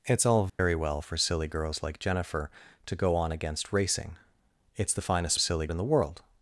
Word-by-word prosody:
"It's 125 -3 +4
all 115 -4 +5
very 90 -2 +1
well 75 -3 -2
for - - -9
silly 80 0 +2
girls 80 0 -4
like 80 0 -6
Jennifer 85 -5 -3 0.4
to - - -4
go 90 -3 +2
on 85 -1 0
against 80 -1 -5
racing. 100 -1 0 0.6
It's - - +1
the - - -4
finest 85 -2 +2
silly 85 -3 +2
in 85 - -4
the 120 +11 -2
world!" 150 - +2
85 Hz, 195 wpm, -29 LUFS, 80-95 Hz, 0.6 s, all